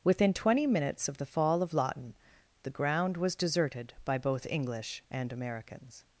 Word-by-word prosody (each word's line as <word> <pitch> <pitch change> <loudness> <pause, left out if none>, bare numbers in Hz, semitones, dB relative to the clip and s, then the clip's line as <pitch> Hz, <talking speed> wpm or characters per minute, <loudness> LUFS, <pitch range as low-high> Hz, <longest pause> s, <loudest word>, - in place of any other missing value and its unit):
Within 190 +2 +5
twenty 230 +9 +4
minutes 190 - +1
of 140 0 -7
the 140 - -6
fall 160 +4 +2
of 170 -3 -2
Lawton, 130 -6 -1 0.5
the 135 - -6
ground 170 +7 +1
was 185 0 0
deserted 150 -9 0
by 135 -1 0
both 130 0 -2
English 125 -8 -4
and 130 -2 -4
Americans. 120 0 -9
140 Hz, 165 wpm, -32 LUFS, 130-175 Hz, 0.5 s, Within